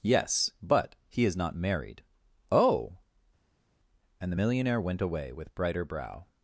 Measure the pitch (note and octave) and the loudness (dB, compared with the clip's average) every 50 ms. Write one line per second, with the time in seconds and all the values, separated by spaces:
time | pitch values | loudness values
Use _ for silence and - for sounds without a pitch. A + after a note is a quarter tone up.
0 | - G2+ B2 G2+ - - - - - - _ _ G2 E2+ C#3+ A2+ - - - _ | 4 4 4 4 2 0 -2 -2 -2 -2 _ _ 0 2 2 2 2 -2 -12 _
1 | _ _ - B2 A#2+ G#2 E2 F2+ F2 E2 - E2+ F2 G2 G2 D#2 A#1+ G1+ - - | _ _ 0 2 2 2 2 0 -2 -2 -2 -2 -2 -2 -2 -2 -4 -10 -16 -18
2 | - _ _ _ _ _ _ _ _ _ - D3 A#3 - - - A1+ - F2 - | -20 _ _ _ _ _ _ _ _ _ 4 6 6 6 4 0 -2 -8 -14 -18
3 | _ _ _ _ _ _ _ _ _ _ _ _ _ _ _ _ _ _ _ _ | _ _ _ _ _ _ _ _ _ _ _ _ _ _ _ _ _ _ _ _
4 | _ _ _ _ - F#2 - F#2 G#2 A#2 B2 B2+ B2+ B2+ A#2+ A#2 F2+ F2+ F2+ F2 | _ _ _ _ -4 -2 0 2 2 2 2 0 0 0 0 0 -2 -2 -2 -2
5 | G2+ F2 E2 D#2 C#2+ B1+ B1+ D2+ D#2 - _ - F2+ F2 E2+ F2 F2 C#2+ D#2+ D2+ | -2 -2 -2 -4 -6 -8 -10 -10 -12 -12 _ -2 -2 0 0 -2 -4 -4 -6 -6
6 | B1+ G#1 G1+ - - _ _ _ | -6 -8 -10 -14 -16 _ _ _